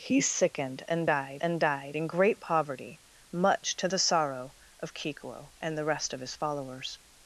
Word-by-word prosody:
He 260 +2 +4
sickened 145 - +1
and 165 0 0
died 140 -2 0
and 170 -1 0
died 140 0 +1
in 160 +1 -1
great 190 +6 +4
poverty, 155 -1 -2 0.3
much 185 +3 +3
to 185 - +1
the 190 +1 -1
sorrow 140 -7 +3 0.3
of 165 -1 -9
Kikuo 145 -2 -9
and 160 -2 -4
the 150 0 -3
rest 150 -1 0
of - - -7
his 130 0 -8
followers. 140 -4 -5
155 Hz, 175 wpm, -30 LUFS, 140-170 Hz, 0.3 s, He